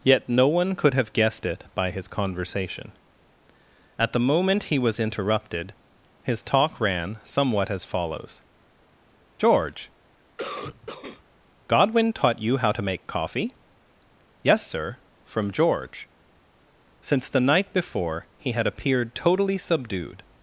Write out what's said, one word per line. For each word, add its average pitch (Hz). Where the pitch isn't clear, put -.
Yet 131
no 127
one 180
could 143
have 127
guessed 110
it 87
by 92
his 92
conversation. 92
At 113
the 120
moment 180
he 143
was 120
interrupted, 104
his 120
talk 143
ran 95
somewhat 113
as 98
follows. 85
"George, 113
Godwin 220
taught 113
you 117
how 117
to -
make 95
coffee?" 117
"Yes, 127
sir," 82
from 101
George. 117
Since 135
the 131
night 147
before 85
he 127
had 107
appeared 123
totally 190
subdued. 101